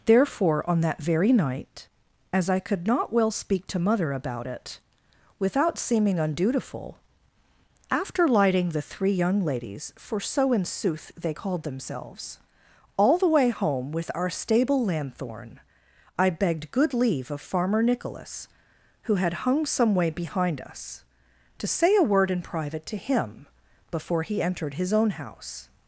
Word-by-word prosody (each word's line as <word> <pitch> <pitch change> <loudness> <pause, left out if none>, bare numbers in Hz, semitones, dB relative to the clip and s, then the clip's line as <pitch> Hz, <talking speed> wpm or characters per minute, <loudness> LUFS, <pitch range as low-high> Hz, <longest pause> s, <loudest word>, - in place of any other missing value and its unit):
Therefore, 220 - +4
on 170 -1 +3
that 160 -1 -1
very 170 - +3
night, 150 - 0 0.5
as 190 -1 +2
I 185 0 +3
could 190 -1 -4
not 235 -1 +1
well 225 -2 +4
speak 195 -3 -2
to 185 - -3
mother 180 -4 +1
about 130 -3 -5
it, 125 - -10 0.6
without 275 +12 +1
seeming 210 -5 +2
undutiful, 175 - -2 0.9
after 370 -2 +2
lighting 190 - +4
the 155 -2 -2
three 195 +6 -2
young 190 +1 +1
ladies 120 - -5
for 215 -4 -5
so 270 +5 +1
in 205 -6 +1
sooth 170 -4 -3
they 165 -2 -3
called 180 +1 -5
themselves 135 -4 -9 0.6
all 215 - +6
the 365 -1 +3
way 290 -6 +5
home 140 - -2
with 165 0 -3
our 180 +1 -2
stable 245 +8 +2
lanthorn, 130 - -6 0.6
I 185 0 +5
begged 165 -3 -2
good 280 +2 +3
leave 195 - 0
of 145 - -4
Farmer 190 +6 0
Nicholas 245 +1 -2 0.6
(who 215 - +1
had 175 0 -1
hung 280 +5 +2
some 235 -7 +3
way 175 -3 +2
behind 175 -2 -2
us) - - -11 0.5
to - - -5
say 350 +5 +4
a 395 - +6
word 195 -7 +3
in 180 -1 -1
private 155 -2 -6
to 215 - -5
him, 265 +7 -3 0.4
before 165 0 -2
he 210 +5 -3
entered 170 -5 -3
his 185 +5 -2
own 215 +1 +4
house. 145 - -11
185 Hz, 155 wpm, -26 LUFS, 155-225 Hz, 0.9 s, all